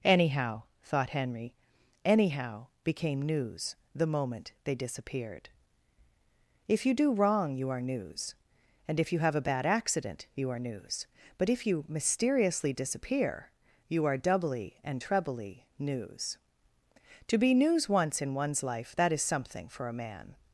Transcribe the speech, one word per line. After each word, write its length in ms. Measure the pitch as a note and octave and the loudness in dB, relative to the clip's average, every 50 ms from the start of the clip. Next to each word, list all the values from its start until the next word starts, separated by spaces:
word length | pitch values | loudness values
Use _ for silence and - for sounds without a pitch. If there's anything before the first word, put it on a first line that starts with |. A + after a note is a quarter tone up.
| - | 8
Anyhow, 600 | F#3+ F#3+ F3+ E3+ D#3 C3+ C#3+ B2+ A#2 G#2+ A2 - _ _ _ _ | 8 8 8 6 4 4 0 -2 -2 -4 -8 -12 _ _ _ _
thought 280 | - - C#3 B2+ B2 | -2 0 0 0 0
Henry, 420 | - C#3+ C3 B2+ A#2+ A2+ A#2 A#2+ _ _ _ _ _ _ _ _ _ _ _ | -2 -2 -2 -2 -4 -8 -10 -12 _ _ _ _ _ _ _ _ _ _ _
anyhow 640 | F3+ G#3+ A3 G#3 F3+ C#3+ C#3+ B2 A#2+ G#2+ G#2+ A#2+ - _ _ _ | 4 6 6 6 4 0 -2 -6 -6 -8 -12 -14 -16 _ _ _
became 380 | D#3+ D3+ - E3+ D#3+ C#3 C3+ | -4 -2 -2 -2 -2 -2 -2
News 540 | C#3+ D3+ D#3+ D3+ B2+ A2 F2+ E2+ - - - _ _ _ _ | 0 0 0 0 -2 -4 -6 -8 -8 -10 -10 _ _ _ _
the 140 | C#3 E3 | -2 -2
moment 460 | D#3+ D#3 D3 C#3 B2 A#2+ A2 - - _ _ _ | 0 0 -2 -2 -2 -4 -8 -12 -16 _ _ _
they 120 | D3 C#3 | -6 -4
disappeared. 760 | C#3 C#3 B2 - - - - - C3 A#2 A2 F2+ - - - _ _ _ _ _ _ _ _ _ _ - _ _ _ _ _ _ _ _ _ _ _ _ | -4 -4 -8 -8 -10 -12 -8 -8 -6 -6 -8 -12 -14 -16 -20 _ _ _ _ _ _ _ _ _ _ -20 _ _ _ _ _ _ _ _ _ _ _ _
If 180 | - G#3+ G#3+ - | 0 0 2 2
you 80 | C4 B3+ | 0 2
do 200 | C4 D4+ D4 A#3+ | 4 2 2 4
wrong 420 | G3+ G3+ G3+ G#3+ G#3 F3+ D3 C3 | 4 4 4 4 2 0 -2 -2
you 140 | C3 C3 C3 | -2 -2 -2
are 120 | C3 B2 | -2 -2
News, 520 | B2 B2+ C3 A#2 F#2 D#2 - - - - - _ _ _ _ _ _ _ _ _ _ | -2 -2 -4 -4 -6 -8 -10 -10 -10 -10 -12 _ _ _ _ _ _ _ _ _ _
and 120 | - D#3+ D3+ | -2 0 0
if 140 | D#3+ - F3 | 0 0 0
you 60 | E3 | 2
have 160 | E3 D#3+ D3 | 2 2 2
a 60 | D3+ | 2
bad 240 | C3 C#3+ C3+ C3 C3 | 0 0 -2 0 2
accident, 600 | D#3+ G3+ A3+ - - - D#3+ B2 G#2+ D#2 - - _ _ | 2 0 2 0 -2 -2 -2 -2 -4 -10 -10 -16 _ _
you 140 | C#3 C3+ B2+ | -4 -4 -4
are 100 | B2 A#2+ | -4 -4
News, 460 | B2 B2 A2 F#2+ - - - - - _ _ _ - - _ | -6 -8 -8 -10 -10 -8 -8 -8 -8 _ _ _ -20 -20 _
but 120 | - F#3 G3+ | -2 2 2
if 180 | B3+ A#3+ - | 2 0 2
you 180 | A3 F3+ D#3 C#3+ | 0 0 0 -2
mysteriously 880 | - D3+ D#3 - - - - A#3 B3 C#4 C4 G#3+ F3+ E3 - - C#3+ C3 | -4 -6 -2 0 0 0 2 2 2 4 4 4 4 2 0 -2 -2 -2
disappear, 760 | - C3+ - - - - - C4 C#4+ A3 C3 - - - - _ _ _ _ _ _ _ _ | -2 -4 -4 -6 -8 -4 -2 0 0 0 0 -2 -6 -14 -20 _ _ _ _ _ _ _ _
you 160 | D#3+ E3 D3+ | 0 2 2
are 120 | D3 C#3 | 2 0
doubly 640 | C3+ - F3+ F#3 G3 F3 D3+ C3 A#2+ G2+ F2 _ _ - | 2 2 2 2 2 2 -2 -2 -4 -6 -8 _ _ -6
and 200 | D3 C#3 B2 | -6 -4 -4
trebly 640 | - - G3 G3 E3 D3 B2+ A#2+ G#2+ G2 F#2 - _ _ _ - | -2 0 0 0 0 -2 -6 -6 -8 -10 -12 -16 _ _ _ -6
News. 580 | C#3+ C#3+ C#3 B2+ G2+ - - - - - - _ _ _ _ _ _ _ _ _ _ _ _ - _ - - - - - | -4 -2 -2 -2 -4 -8 -10 -10 -8 -10 -10 _ _ _ _ _ _ _ _ _ _ _ _ -20 _ -20 -20 -20 -2 0
To 100 | - A3 | 4 4
be 160 | B3 B3+ C4 | 6 6 6
News 340 | B3 C#4 D#4+ E4+ D#4+ - - | 6 6 6 4 2 2 2
once 320 | G3+ F#3+ E3 D3+ - - | 4 4 4 2 0 -2
in 140 | C#3+ C#3 C3+ | -2 -2 0
one's 280 | C3+ C#3+ D3 D3 - | -2 -2 -2 -2 -2
life 320 | - C3 A#2+ A2+ A#2+ - - | -2 -2 -4 -4 -6 -6 0
that 160 | - F3 F3 | 2 2 2
is 100 | D#3+ C#3+ | 4 0
something 460 | - - E3+ C#3+ A#2+ - - - E2+ A2+ | 0 0 0 -2 -2 -6 -10 -12 -12 -12
for 180 | - - B2+ | -10 -8 -6
a 60 | A#2+ | -6
man. 420 | A#2 A#2+ A#2 A2 G2+ E2 G#1+ G1+ - _ _ _ | -6 -6 -8 -8 -10 -12 -14 -16 -20 _ _ _